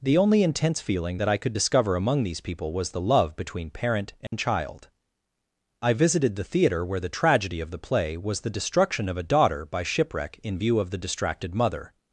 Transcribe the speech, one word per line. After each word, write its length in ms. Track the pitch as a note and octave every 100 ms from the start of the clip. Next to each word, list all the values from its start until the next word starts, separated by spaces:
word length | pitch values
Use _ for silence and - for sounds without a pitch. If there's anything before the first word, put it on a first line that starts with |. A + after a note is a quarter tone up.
The 140 | C3+ D#3
only 240 | G3+ G#3+
intense 400 | F3+ - D#3+ D#3+
feeling 380 | - F#2 E2+ F2+
that 100 | G#2
I 100 | G#2
could 160 | C3
discover 460 | G#2+ - C3+ G#2+ F2+
among 260 | G2+ C#3+
these 200 | G2+ E2
people 320 | - E2+ D#2
was 160 | F2 F2
the 100 | F2+
love 340 | F#2+ C3 D#2+
between 360 | - - F2+ D#2+
parent 420 | - A#2+ G#2+ G2 -
and 180 | - A2
child. 500 | - G2 C#2+ - - _ _ _ _ _ _ _ _ _
I 140 | A#2+
visited 420 | A#2 D#3+ F3 C3 G2+
the 80 |
theater 400 | F#2+ F3 E3 E2+
where 160 | F2 F#2+
the 80 | F2
tragedy 520 | - E3 C3 F#2+ F2
of 100 | D#2+
the 80 | E2+
play 400 | - B2 D#2+ E2
was 240 | G2+ G2+
the 80 | A2+
destruction 580 | G2+ - E3+ F#3+ - F#2+
of 80 | F2+
a 100 | E2
daughter 380 | D3 A#2 D2
by 200 | D2+ F2
shipwreck 540 | F2 - D#3 D#2+ D2 -
in 180 | A2 F#2
view 220 | A2 A2+
of 100 | F#2
the 80 | F#2+
distracted 560 | F2+ - F2+ D#2 F#2
mother. 400 | F#2+ A#2 D#2+ - _ _